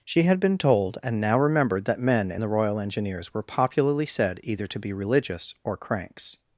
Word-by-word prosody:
She 170 - +2
had 185 +2 +4
been 195 0 +3
told 105 - +3
and 115 -4 -2
now 110 +4 +3
remembered 140 -10 +2
that - - 0
men 120 -7 +2
in 85 - -6
the 110 -1 -2
ROYAL 105 0 +1
ENGINEERS 100 -4 -5
were 110 - -3
popularly 145 +5 +1
said 90 -10 0
either 105 -3 -5
to - - -7
be 100 -1 -7
religious 100 -3 -1
or - - -3
cranks. - - -4
110 Hz, 200 wpm, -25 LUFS, 100-140 Hz, -, had